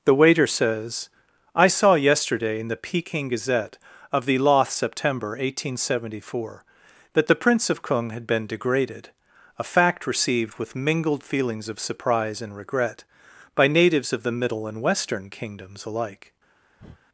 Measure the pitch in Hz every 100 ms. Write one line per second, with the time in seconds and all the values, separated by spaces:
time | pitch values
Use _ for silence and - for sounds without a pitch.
0 | - 135 160 165 131 - 117 110 113 -
1 | - _ _ _ _ 165 180 - 202 170
2 | 139 147 - 117 110 110 113 113 - 175
3 | - 156 135 120 110 123 101 - - -
4 | - 139 123 131 143 139 131 - 120 -
5 | 147 127 107 120 135 131 143 127 - 123
6 | 113 107 - 123 110 101 _ _ _ _
7 | _ 156 151 170 240 233 - 156 - 123
8 | 117 113 117 113 110 110 127 131 123 107
9 | - _ _ _ _ - - 180 175 -
10 | - - - 120 110 - 113 131 139 160
11 | 156 143 - 139 127 110 104 104 - -
12 | 135 113 110 107 110 101 98 135 120 -
13 | _ _ _ - - - 139 156 175 151
14 | 120 120 117 120 123 110 110 110 139 196
15 | - 107 98 - 113 101 95 101 113 110
16 | 110 95 - _ _ _ _ _ - -
17 | _